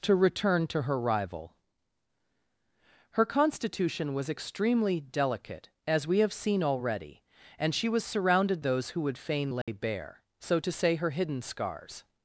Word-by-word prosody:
To 205 - +5
return 185 -2 +4
to 155 -1 -1
her 135 0 0
rival. 100 -8 -2 1.6
Her 225 0 +4
constitution 200 - 0
was 140 +2 -3
extremely 205 +3 +1
delicate, 135 -5 -3 0.2
as 155 -1 +1
we 185 +4 +3
have 215 -2 +4
seen 200 -4 0
already, 125 - -2 0.4
and 155 +1 +1
she 230 - +1
was 230 -1 +1
surrounded 185 -3 +2
those 130 -4 -1
who 170 - -3
would 140 -4 -2
fain 145 -3 -2
lay 125 -3 -4
bare, 100 -3 -6 0.2
so 170 - +1
to 180 - -3
say, 170 -1 +2
her 170 0 -1
hidden 155 -4 -2
scars. - - -7
160 Hz, 150 wpm, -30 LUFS, 130-190 Hz, 1.6 s, To